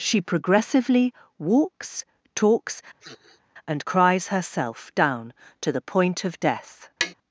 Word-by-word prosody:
She 220 - +3
progressively 240 - +2 0.2
walks, 255 - 0 0.3
talks, 215 +2 +2 0.9
and 150 -3 -5
cries 180 0 +4
herself 160 - -4
down 120 -5 +1 0.3
to 150 - -1
the 130 - -3
point 180 +2 0
of 180 -4 -5
death. - - -3
185 Hz, 105 wpm, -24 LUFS, 155-220 Hz, 0.9 s, cries